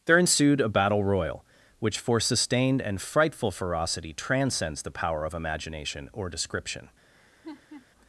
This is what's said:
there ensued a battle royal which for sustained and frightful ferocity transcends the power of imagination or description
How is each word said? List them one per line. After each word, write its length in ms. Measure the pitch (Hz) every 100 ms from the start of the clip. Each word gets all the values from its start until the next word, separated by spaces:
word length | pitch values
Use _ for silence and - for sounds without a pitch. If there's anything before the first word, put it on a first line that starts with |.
there 120 | - 170
ensued 420 | 175 - 143 143
a 100 | 113
battle 340 | 98 101 104
royal 420 | 98 98 78 - _ _ _ _
which 180 | 110 -
for 220 | - 117
sustained 600 | - 123 - 123 131 135
and 220 | 104 98
frightful 480 | - 151 156 - 110
ferocity 640 | - 92 82 82 - 82
transcends 720 | 78 - 131 135 - 85 73
the 80 | -
power 340 | - 85 80
of 100 | 78
imagination 760 | 85 80 78 80 78 73 76 69
or 160 | - 92
description 600 | - - 92 - - - _ _ _ _ _ 320 294 _ 294 _ _